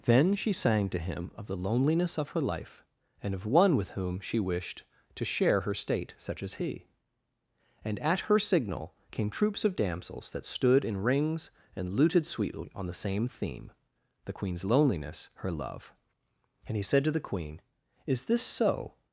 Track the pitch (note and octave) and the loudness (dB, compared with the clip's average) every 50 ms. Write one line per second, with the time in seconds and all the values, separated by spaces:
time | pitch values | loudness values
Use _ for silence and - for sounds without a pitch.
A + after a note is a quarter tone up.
0 | _ - A#2 B2 D#3 F#3+ G3+ G3 - A2+ G2 - - A#2+ A2 G#2 G2+ F#2+ - F2 | _ 6 6 6 6 6 2 0 0 0 0 2 2 2 4 4 2 0 -2 -2
1 | E2 E2 D#2+ E2 E2+ D#2+ - - G#2 G#2+ G2+ F2+ F2+ G2 A2+ B2 C3 D3 E3 E3+ | -2 -2 -4 -4 -6 -8 -8 -12 -8 -6 -4 -2 0 0 2 2 2 2 2 2
2 | F3 E3 - - D3+ - - E3+ D3 G#2 E2 D#2+ A2+ - - - _ _ _ _ | 0 0 -2 -4 -6 -2 -2 -2 0 0 -2 -4 -6 -12 -16 -20 _ _ _ _
3 | _ _ _ _ - G2+ G2 F#2 F#2+ G#2+ B2 E3 G3 G3 D#3 A2 F#2 - - G#2 | _ _ _ _ -4 -4 -4 -2 -2 4 6 6 6 6 4 4 2 0 -4 -2
4 | F#2 F2+ F2+ F#2+ - - - A2+ G2 F#2 F2 F2+ - - - - - _ _ _ | -2 -2 -2 -4 -4 -2 0 0 2 2 0 -2 -2 -6 -12 -14 -16 _ _ _
5 | _ _ _ - A#2 - - - G3 E3+ G#2+ G2 E2+ G#2 G2 - - - B2+ F#2 | _ _ _ -6 -4 -4 0 2 2 4 4 2 2 0 -2 -2 0 0 0 -2
6 | - - - - - - E2 - G2 G2 - - F3+ D#3 - - - _ _ _ | -2 -6 -12 -10 -8 -8 -6 -6 -6 -8 -4 -4 -4 -4 -4 -8 -12 _ _ _
7 | _ _ _ _ _ _ _ _ _ _ _ _ _ _ _ _ - G#2+ A2+ - | _ _ _ _ _ _ _ _ _ _ _ _ _ _ _ _ -4 -4 -4 -2
8 | C3 D3+ F3+ F#3 - - G#3 G#3+ - - G3 D#3+ A#2 G2 F2 - D#2 - _ _ | 0 0 0 -2 2 2 2 2 4 2 2 2 2 0 -4 -4 -6 -10 _ _
9 | _ _ - - G#2+ G#2 - - G#3 G#3+ G3+ - - G#3 F3+ - G#2+ F#2 E2+ F2+ | _ _ -4 -2 -2 -2 0 0 0 0 0 0 -2 0 2 2 0 0 0 -4
10 | - - C#2 B1 - - - C#2+ - - - - B2+ B2 B2+ C#3+ - A2+ G#2 F#2+ | -6 -10 -12 -12 -12 -8 -10 -8 -8 -6 -4 2 4 6 6 6 4 2 -2 0
11 | G2 A#2 C3+ C#3 D3+ D#3 D#3+ D#3+ - - _ _ _ _ - F#2+ F#2 F2+ F#2+ A2 | 0 2 2 2 2 0 -2 -4 -6 -10 _ _ _ _ -8 -6 -4 -2 2 2
12 | D3+ E3+ - F3+ D3+ - - - G#2 - - - E2 - - - F#2+ F2+ F2 - | 2 4 4 2 0 0 -2 -2 -2 -2 -2 -8 -10 -10 -8 -6 -6 -6 -6 -4
13 | - G2+ G2 G2+ A#2 B2 - - G#2+ E2 B1+ A1 G#1 G#1+ - _ _ _ _ _ | -4 -2 0 0 -2 -2 -4 -6 -6 -6 -6 -10 -14 -16 -20 _ _ _ _ _
14 | _ _ _ _ _ - F#2 - - F#2 F2 F2 F#2 F#2+ A#2 C#3 D#3 C3+ G2 D#2 | _ _ _ _ _ -10 -6 -4 -4 -4 -4 -4 0 2 4 6 6 4 2 0
15 | D2 D2+ D#2 - - - _ - - F#2+ F2 D2+ C2 G#1+ G1+ - - - _ _ | -4 -8 -10 -12 -14 -16 _ -6 -6 -4 -4 -4 -4 -6 -8 -12 -16 -20 _ _
16 | _ _ _ _ _ _ _ _ _ _ _ _ _ - A2 G#2+ G2 - - C#3 | _ _ _ _ _ _ _ _ _ _ _ _ _ -4 -4 -2 0 2 2 4
17 | C#3 D#3 D3+ D#3 - - - F#2 D#2+ D2+ D2+ - _ _ _ _ _ _ _ _ | 4 2 0 -2 -4 -2 -4 -4 -4 -6 -10 -12 _ _ _ _ _ _ _ _
18 | _ - C3 B2 - - A#3 A#3+ - - - - A#3 F#3 G#2+ - - - _ _ | _ -2 -2 -2 2 0 0 2 2 0 0 2 2 0 0 0 -6 -10 _ _
19 | _ _ | _ _